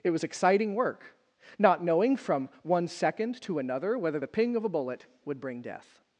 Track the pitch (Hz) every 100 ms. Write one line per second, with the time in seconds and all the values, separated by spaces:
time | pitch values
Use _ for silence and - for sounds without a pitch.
0 | 185 160 160 - 180 196 220 202 170 -
1 | - _ _ _ - - 202 175 170 165
2 | 233 269 - 143 135 - 156 175 170 -
3 | 165 - 220 240 - 156 131 131 180 254
4 | 165 147 131 - 233 233 214 165 127 123
5 | - _ 147 139 131 120 117 - - _
6 | _